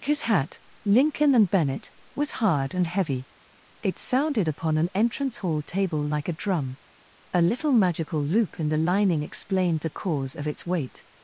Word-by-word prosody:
His 295 +1 +1
hat 180 -9 0 0.2
(Lincoln 280 +6 +3
and 215 -4 +6
Bennett) 155 -8 -1 0.2
was 290 -3 0
hard 145 -11 +1
and 180 -1 0
heavy. 165 -8 -2 0.6
It - - 0
sounded 260 - +4
upon 155 +1 -1
an 165 +3 +1
entrance 240 +4 0
hall 160 -6 -2
table 175 -2 -2
like 150 +2 -2
a 160 - -4
drum. 145 -10 -2 0.6
A 175 - +3
little 255 - +1
magical 170 -7 +1
loop 175 +3 0
in 150 - 0
the 155 - 0
lining 175 -1 +2
explained 180 -2 0
the 160 - -3
cause 145 -7 -3
of 150 +1 -5
its 150 - -3
weight. 170 -7 -4
175 Hz, 170 wpm, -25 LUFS, 150-210 Hz, 0.6 s, and